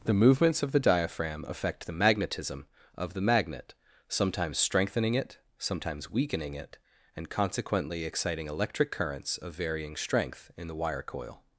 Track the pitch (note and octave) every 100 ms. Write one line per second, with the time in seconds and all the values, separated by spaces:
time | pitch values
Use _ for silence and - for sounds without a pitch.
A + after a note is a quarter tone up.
0 | - G2+ A#2 C3+ E3 D#3 C#3 C#3+ A2 F2+
1 | E2 - D#2+ D#2 - - F#2 - - E2
2 | G#2 G#2+ F#2 - - C#2+ - _ - -
3 | F2 F#2 G2+ A#2 D#2 C#2 - - _ _
4 | _ - G2 F#2+ E2 D2+ - F#2+ G2 A#2
5 | A2 B2 - - _ _ - F2+ E2+ D2+
6 | - A2+ C#3+ E2+ D2 C#2+ - - _ _
7 | _ - E2 - G2+ - - G2+ D2 E2+
8 | D#2+ - F2+ D#2+ D2+ D2+ G#2 - D3 -
9 | D#2+ C#2 - - F2+ D#2+ E2 D#2+ D2+ D2+
10 | - B2 - - - - E2+ D#2 E2 C#2
11 | - - A#1 A1 _